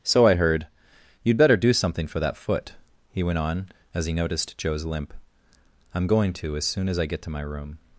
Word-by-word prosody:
"So 120 -1 +7
I 95 - +8
heard. 80 -2 +1 0.6
You'd 115 0 +3
better 155 0 +8
do 120 +1 +5
something 85 -7 0
for - - -5
that - - -2
foot," - - -4 0.4
he - - -4
went 85 -1 0
on, 80 +4 -3 0.3
as 85 -1 -2
he 85 - -3
noticed 85 0 -2
Joe's 80 0 -3
limp. 80 -3 -6 0.8
"I'm 90 +1 -1
going 110 -2 +3
to 80 -5 -6
as 75 - -2
soon 95 -1 -1
as 90 -2 -1
I 85 - +1
get - - -6
to - - -9
my 75 -1 -6
room." 75 +1 -10
85 Hz, 220 wpm, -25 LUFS, 80-95 Hz, 0.8 s, I